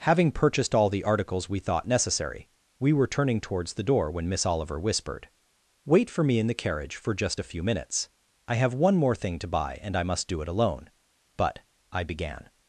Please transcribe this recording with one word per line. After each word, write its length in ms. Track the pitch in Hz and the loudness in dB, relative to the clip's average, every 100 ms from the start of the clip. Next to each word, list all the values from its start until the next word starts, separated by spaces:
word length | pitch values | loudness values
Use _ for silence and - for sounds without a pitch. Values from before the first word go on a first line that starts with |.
Having 300 | - 170 165 | 4 4 4
purchased 420 | - 151 - 123 | 4 2 2 2
all 160 | 117 104 | 4 4
the 140 | 101 | 2
articles 440 | 101 104 98 95 90 | 2 0 2 -4 -2
we 120 | 98 | -4
thought 280 | - 82 95 | 0 -2 2
necessary, 640 | 123 98 - 73 - - _ _ _ | 0 2 -2 -4 -8 -18 _ _ _
we 120 | 135 | 2
were 140 | 151 | 4
turning 340 | 127 - 139 113 | 2 2 2 0
towards 340 | - 95 85 | 0 -4 -4
the 100 | - | -4
door 260 | 101 131 78 | 2 2 2
when 180 | 85 85 | -2 -2
Miss 200 | 95 95 | 0 0
Oliver 320 | 82 78 73 | 0 -2 -2
whispered: 500 | 104 - - 62 - _ _ _ _ _ | -2 -2 -6 -12 -14 _ _ _ _ _
"Wait 240 | - 175 240 | 2 2 2
for 140 | - | 0
me 160 | 147 117 | 2 4
in 80 | 113 | 2
the 80 | |
carriage 400 | 117 101 78 69 | -2 -4 -4 -6
for 180 | - - | -6 -4
just 260 | 98 95 - | -2 -2 -4
a 120 | - | -8
few 120 | 85 | -4
minutes. 460 | 92 98 - - - _ _ _ - | -2 -4 -4 -6 -8 _ _ _ -4
I 80 | |
have 180 | 117 127 | 0 0
one 220 | 127 180 | 2 2
more 200 | 190 135 | 4 2
thing 240 | 113 98 82 | 0 -4 -4
to 80 | 85 | -4
buy, 300 | 85 69 67 | -2 -4 -8
and 160 | 95 92 | -4 -2
I 60 | |
must 260 | 90 90 - | -2 -4 -4
do 100 | 85 | -6
it 80 | 78 | -4
alone." 420 | 92 113 65 - _ _ _ _ | 0 0 -2 -12 _ _ _ _
"But" 240 | - 87 - _ _ _ | -4 -4 -4 _ _ _
I 120 | 92 | -6
began. 460 | 85 82 80 60 - _ | -6 -6 -8 -8 -18 _